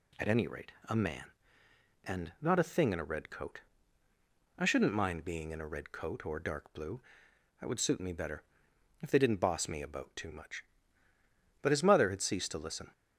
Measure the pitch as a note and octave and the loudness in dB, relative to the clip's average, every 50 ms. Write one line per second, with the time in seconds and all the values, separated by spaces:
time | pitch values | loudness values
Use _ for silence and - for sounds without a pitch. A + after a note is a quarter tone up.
0 | _ _ - - - G#2 G#2+ A#2+ F#2+ C#2+ B1 - - - - - - - A2+ A2+ | _ _ -8 -4 0 2 4 4 2 0 -6 -12 -14 -14 -18 -18 -6 -2 0 2
1 | G#2 E2+ C#2+ B1 - - _ _ _ _ _ _ _ _ _ _ _ _ _ _ | 2 0 -2 -6 -12 -16 _ _ _ _ _ _ _ _ _ _ _ _ _ _
2 | _ - F#2+ F2+ E2+ E2 - _ D3 D#3+ F#3 F3+ D#3+ - - - D#3+ A2+ F2+ E2 | _ -6 -4 -4 -4 -8 -10 _ 0 2 2 2 2 2 2 2 2 4 2 0
3 | D#2 D#2+ D#2 D2+ C#2+ - - - - - _ - - _ _ _ _ _ _ _ | -2 -4 -4 -6 -6 -10 -10 -8 -8 -10 _ -14 -20 _ _ _ _ _ _ _
4 | _ _ _ _ _ _ _ _ _ _ _ - F3+ F3+ - C4+ A3 C#3+ G#2 G#2+ | _ _ _ _ _ _ _ _ _ _ _ -2 0 2 4 4 4 4 4 4
5 | G2+ F#2 E2+ D#2+ D#2 F2+ E2 E2 D#2 D#2+ D#2+ D#2+ D#2 D2+ D#2 D2+ D2 - - - | 2 2 0 -4 -4 -6 -6 -4 -4 -6 -6 -6 -6 -6 -6 -8 -8 -10 -10 -6
6 | - D#2+ E2+ - - D#2+ D#2 D#2 E2 - D#2 D2 - - _ D#2 D2+ D#2 G#2+ C3+ | -6 -6 -6 -6 -6 -6 -6 -4 -4 -6 -6 -6 -10 -12 _ -8 -8 -8 -8 -10
7 | _ - - - - _ _ _ _ _ _ _ - - B2 A2 - - C#3 - | _ -20 -20 -20 -20 _ _ _ _ _ _ _ -8 -6 -4 -2 0 0 0 0
8 | F#2 F#2 F2 E2+ E2 D2+ D#2 D2+ _ _ _ _ _ _ _ _ _ _ _ _ | -2 -6 -6 -6 -6 -6 -6 -10 _ _ _ _ _ _ _ _ _ _ _ _
9 | - - - C#3+ C3+ A#2+ A2 F2 - F#2 E2 - - - D#2+ D2+ C#2 C#2 C#2+ C#2 | -2 2 4 6 6 4 4 2 2 2 2 0 -4 -4 -4 -6 -6 -6 -8 -10
10 | C2 - _ - - D#2 D2+ D2 - - - - - _ _ _ _ _ _ _ | -10 -10 _ -12 -12 -12 -12 -14 -14 -12 -14 -14 -14 _ _ _ _ _ _ _
11 | _ _ _ _ _ _ _ _ _ _ _ _ - C#3+ D3 C#3 E3 G3 G3+ E3 | _ _ _ _ _ _ _ _ _ _ _ _ 2 2 2 6 8 8 8 8
12 | A2+ F#2 G2 F#2+ - - G#2+ F2+ - - - E2 D2+ D#2+ - - E2+ - _ _ | 8 4 2 -2 -2 -2 -2 -2 -4 -4 -6 -6 -6 -6 -8 -10 -12 -14 _ _
13 | _ _ _ | _ _ _